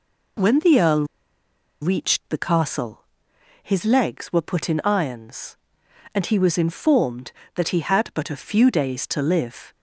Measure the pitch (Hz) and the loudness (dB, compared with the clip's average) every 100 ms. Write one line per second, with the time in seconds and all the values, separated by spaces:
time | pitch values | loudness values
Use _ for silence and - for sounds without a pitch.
0 | _ _ _ - 196 277 349 269 170 151 | _ _ _ 0 2 4 6 6 6 2
1 | 147 _ _ _ _ _ _ _ 151 190 | -2 _ _ _ _ _ _ _ -2 -2
2 | - - _ 156 - 170 151 - 120 - | -2 -6 _ -8 -2 -2 0 -4 -8 -10
3 | _ _ _ _ _ _ - 190 214 262 | _ _ _ _ _ _ -4 -2 2 2
4 | 160 - - 175 - 180 - 160 202 202 | 0 -4 -2 -2 -2 -4 -2 -2 0 0
5 | 147 120 110 - - _ _ _ _ _ | -2 -6 -14 -16 -18 _ _ _ _ _
6 | - 202 170 208 180 175 170 - 311 277 | -6 -6 0 2 2 2 -2 0 2 2
7 | 135 120 131 - - - 165 175 147 196 | 2 -4 -14 -20 -12 -6 -2 -2 0 0
8 | 233 - - 143 - 208 254 170 135 127 | 0 -6 -6 -8 -2 2 4 2 -2 -6
9 | - - 143 180 120 - - _ | -6 -2 0 0 -2 -10 -20 _